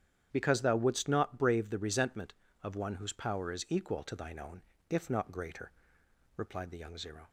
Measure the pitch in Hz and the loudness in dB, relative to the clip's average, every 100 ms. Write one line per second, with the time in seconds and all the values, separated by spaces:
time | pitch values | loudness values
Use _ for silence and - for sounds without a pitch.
0 | _ _ _ 131 143 131 123 113 123 135 | _ _ _ 0 4 4 6 6 4 2
1 | - 143 143 123 131 117 104 107 104 104 | 2 4 2 4 4 4 2 -2 2 2
2 | 131 113 87 - _ _ 104 98 101 95 | 2 0 -10 -12 _ _ -6 -4 -4 -4
3 | 101 - 117 101 87 90 - 175 - 87 | -8 -4 -2 -2 -2 -4 -2 -2 0 -4
4 | - 90 82 80 73 90 - _ _ 165 | -4 -8 -8 -8 -10 -12 -18 _ _ -2
5 | - 117 - 92 82 - - _ _ _ | 0 -2 0 -6 -6 -8 -14 _ _ _
6 | _ _ _ - - 92 92 85 80 82 | _ _ _ -10 -8 -6 -8 -10 -12 -10
7 | 82 78 78 | -12 -12 -18